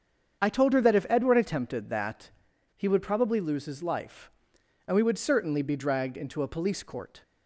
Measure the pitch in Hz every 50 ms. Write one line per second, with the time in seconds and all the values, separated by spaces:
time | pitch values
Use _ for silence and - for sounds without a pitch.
0 | _ _ _ _ _ _ _ _ 202 214 - 254 269 277 254 262 220 233 214 202
1 | 170 - 226 247 240 262 240 240 220 - 165 139 123 - 131 117 104 113 113 107
2 | 101 107 110 _ - - - _ _ _ _ _ _ _ _ _ - 196 196 185
3 | 190 - 202 214 247 208 233 220 180 151 147 143 139 151 139 139 175 170 151 117
4 | - - - - - - _ _ _ _ _ _ _ _ _ _ _ - 185 202
5 | 226 226 214 - - - 285 240 - 160 147 147 139 135 147 135 135 143 135 131
6 | 131 131 120 - 139 135 - 151 139 131 - 160 170 208 180 - - - - 120
7 | 92 - _ - _ _ _ _ _